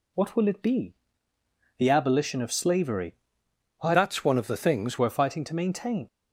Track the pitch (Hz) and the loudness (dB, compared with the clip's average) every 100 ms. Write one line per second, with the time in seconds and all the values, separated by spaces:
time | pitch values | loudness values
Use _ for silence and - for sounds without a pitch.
0 | _ - 208 - 208 190 220 254 92 _ | _ -4 0 2 0 0 -2 -2 -4 _
1 | _ _ _ _ _ _ _ _ 127 143 | _ _ _ _ _ _ _ _ 4 4
2 | 135 131 147 135 117 - 170 180 147 101 | 4 0 0 -6 -4 -2 0 0 0 -2
3 | 87 _ _ _ _ _ _ _ 165 170 | -4 _ _ _ _ _ _ _ 2 2
4 | 196 - 151 127 113 107 175 127 113 - | 2 0 2 2 0 -2 0 0 -4 0
5 | 120 - 139 165 143 165 180 180 240 220 | 0 2 -2 -2 -6 -4 -4 -4 -6 -6
6 | 113 _ _ | -8 _ _